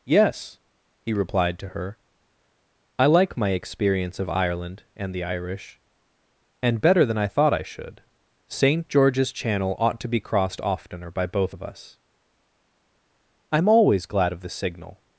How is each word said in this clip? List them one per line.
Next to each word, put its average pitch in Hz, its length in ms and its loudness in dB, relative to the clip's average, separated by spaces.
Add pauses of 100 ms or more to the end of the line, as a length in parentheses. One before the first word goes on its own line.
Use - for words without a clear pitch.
'Yes,' - 560 0 (420)
he 117 120 -2
replied 90 460 0
to 95 100 -12
her, 92 280 -8 (1000)
'I 127 100 4
like 175 300 4
my 104 120 0
experience 95 720 -2
of 92 100 -4
Ireland 87 540 -2 (120)
and 98 180 -6
the 90 100 -4
Irish; 90 560 -8 (840)
and 117 200 0
better 175 240 4
than 113 120 -2
I 104 100 0
thought 147 260 2
I 85 100 -4
should. - 380 -14 (460)
Saint 156 420 0
George's 135 440 2
Channel 98 460 -2
ought 113 220 0
to - 80 -8
be 113 140 0
crossed 95 400 -2
oftener 90 500 -6
by 92 140 -2
both 92 300 -2
of 87 100 -12
us.' - 360 -16 (1500)
'I'm 170 160 4
always 175 380 6
glad 92 260 0
of 87 80 -10
the 90 80 -10
signal 87 520 -8 (180)